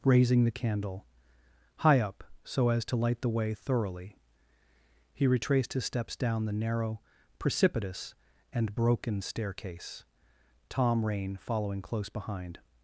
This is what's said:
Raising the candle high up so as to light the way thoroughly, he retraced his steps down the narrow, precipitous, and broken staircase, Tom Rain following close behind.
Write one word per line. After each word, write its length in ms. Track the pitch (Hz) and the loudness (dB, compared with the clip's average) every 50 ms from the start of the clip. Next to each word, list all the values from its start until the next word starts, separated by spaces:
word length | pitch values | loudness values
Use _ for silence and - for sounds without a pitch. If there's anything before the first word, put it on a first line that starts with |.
| - | 4
Raising 400 | 135 127 123 127 120 127 123 120 | 6 6 6 6 6 6 4 4
the 80 | 117 | 4
candle 540 | - - - 113 107 104 101 98 92 98 - _ _ _ _ _ _ _ _ _ _ _ _ _ _ | 0 -2 -2 -2 -2 -2 -4 -6 -8 -10 -14 _ _ _ _ _ _ _ _ _ _ _ _ _ _
high 220 | - - 156 143 127 | 2 4 6 6 6
up 240 | 110 98 - _ - - - - _ | 4 -2 -6 _ -20 -20 -20 -20 _
so 260 | - - 135 123 120 | -6 0 2 2 2
as 160 | 117 120 - | 2 0 0
to 100 | - 127 | -2 -2
light 260 | 117 117 117 120 - | 0 0 0 0 0
the 80 | - 120 | -2 -2
way 240 | 110 113 110 110 110 | 0 0 -2 -2 -4
thoroughly, 640 | - - - 131 120 107 95 90 90 92 104 - _ _ _ _ _ _ _ _ _ _ _ _ _ _ _ _ _ _ _ _ | -6 -4 -2 0 0 0 -2 -6 -8 -12 -14 -16 _ _ _ _ _ _ _ _ _ _ _ _ _ _ _ _ _ _ _ _
he 140 | - 139 | 2 2
retraced 460 | 127 123 123 - - 139 135 127 - - | 4 4 2 2 2 2 2 2 0 -4
his 120 | 131 - | -4 -4
steps 300 | - - 123 113 - - | -2 -4 -4 -4 -4 -6
down 300 | _ 127 117 113 113 110 | _ -2 -2 0 0 -2
the 60 | 107 | -2
narrow, 500 | 104 107 110 113 117 117 113 110 110 107 _ _ _ _ _ _ _ | -2 -2 -2 0 0 -2 -2 -2 -4 -8 _ _ _ _ _ _ _
precipitous, 800 | _ - 139 - - - 175 - 117 95 92 92 - - - - _ _ _ _ _ _ _ | _ -4 -2 2 2 2 2 2 -2 -6 -6 -8 -10 -14 -14 -18 _ _ _ _ _ _ _
and 240 | - 120 113 101 104 | -2 -2 -2 -2 0
broken 480 | 113 117 120 120 - - 117 104 98 | 2 2 2 2 2 0 -4 -4 -4
staircase, 840 | - - - - 107 101 92 - - 98 85 82 - - - - - _ _ _ _ _ _ _ _ _ _ _ _ _ | -6 -6 -6 -6 -6 -6 -6 -8 -10 -10 -10 -10 -14 -14 -16 -16 -20 _ _ _ _ _ _ _ _ _ _ _ _ _
Tom 360 | - 135 127 120 117 117 110 | -2 2 2 4 2 2 2
Rain 320 | 110 107 101 98 95 98 95 | 0 0 -2 -2 -4 -6 -6
following 400 | - - 117 110 107 101 98 98 | -4 -4 -2 -2 -2 -2 -4 -4
close 280 | 92 - - 107 101 - | -4 -4 -4 -4 -4 -4
behind. 500 | _ 107 - - 101 92 90 87 90 - _ _ _ _ | _ -8 -6 -6 -6 -6 -6 -8 -10 -12 _ _ _ _